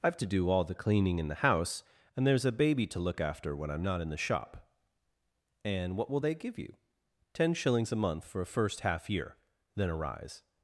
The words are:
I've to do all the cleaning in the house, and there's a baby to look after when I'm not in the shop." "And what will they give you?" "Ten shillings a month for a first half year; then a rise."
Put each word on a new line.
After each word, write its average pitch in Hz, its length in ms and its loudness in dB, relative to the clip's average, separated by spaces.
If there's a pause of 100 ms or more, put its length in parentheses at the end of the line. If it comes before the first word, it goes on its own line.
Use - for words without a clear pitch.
I've 170 140 0
to - 80 -2
do 92 240 2
all 92 140 4
the 87 120 -4
cleaning 95 440 4
in 80 80 -2
the 73 80 -4
house, 90 480 2 (320)
and 131 100 0
there's 135 200 4
a 131 60 4
baby 139 360 2
to - 120 -6
look 87 220 -2
after 76 340 -4
when 76 140 -6
I'm 76 140 -4
not 92 180 -2
in 82 80 -4
the 76 80 -4
shop." - 560 -6 (880)
"And 92 340 -2
what 113 120 -2
will 139 100 0
they 151 180 0
give 220 220 -10
you?" - 200 -12 (560)
"Ten 165 200 2
shillings 120 380 2
a 123 40 0
month 90 300 0
for - 160 -6
a 87 40 -2
first - 360 -2
half 85 280 -2
year; 90 280 -2 (380)
then 98 140 2
a 82 60 -2
rise." 73 480 -8 (200)